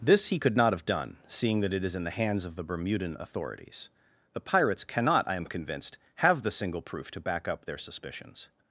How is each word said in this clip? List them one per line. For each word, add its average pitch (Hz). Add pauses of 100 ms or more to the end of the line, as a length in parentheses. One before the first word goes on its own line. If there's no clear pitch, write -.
This 175
he 180
could 117
not 117
have 87
done, 69 (100)
seeing 110
that 98
it 95
is 90
in 87
the 85
hands 104
of 85
the 87
Bermudan 87
authorities. - (440)
The -
pirates 139
cannot, 127
I 95
am 85
convinced, 78 (160)
have 165
the 104
single 87
proof -
to -
back 85
up 87
their 76
suspicions. - (220)